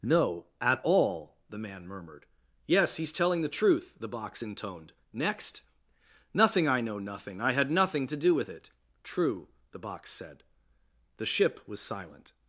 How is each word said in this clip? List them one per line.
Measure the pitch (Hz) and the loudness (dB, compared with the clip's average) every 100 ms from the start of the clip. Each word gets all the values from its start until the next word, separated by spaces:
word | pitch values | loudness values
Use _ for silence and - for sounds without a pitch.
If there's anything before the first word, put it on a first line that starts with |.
"No, | 110 165 120 85 - _ | 4 4 4 -2 -10 _
at | 120 131 | 0 2
all," | - 190 117 85 78 _ _ | 4 4 4 0 -10 _ _
the | 107 | -10
man | 107 95 87 | -8 -10 -12
murmured. | 98 82 76 - _ _ _ | -12 -12 -16 -20 _ _ _
"Yes, | - 185 180 | 0 2 4
he's | - 156 | 0 -2
telling | - 175 175 | 0 0 2
the | 151 | -2
truth," | - 214 135 - - | 2 4 4 0 -10
the | 110 | -8
box | 113 104 - | -6 -6 -6
intoned. | 107 101 104 87 80 _ _ | -6 -6 -8 -10 -16 _ _
"Next!" | 110 175 208 - - _ _ _ _ _ _ _ | -4 -4 2 0 0 _ _ _ _ _ _ _
"Nothing | 185 214 202 156 | 2 4 4 2
I | 127 | 2
know | 113 104 | 0 -4
nothing. | 101 98 - 95 | -6 -8 -10 -2
I | 123 | 0
had | 127 139 | 2 2
nothing | 170 185 147 131 | 2 2 0 -4
to | 147 | 0
do | 170 | 2
with | 156 110 | 2 0
it." | 82 - _ _ _ | -8 -16 _ _ _
"True," | - - 160 95 73 _ _ | -8 0 0 0 -10 _ _
the | 98 | -12
box | 101 87 - | -10 -6 -4
said. | - 85 71 _ _ _ _ _ _ _ _ | -4 -6 -16 _ _ _ _ _ _ _ _
The | 110 | -2
ship | - 180 - - | 2 2 0 -10
was | 104 | -6
silent. | - 101 85 73 - _ | -6 -8 -10 -16 -20 _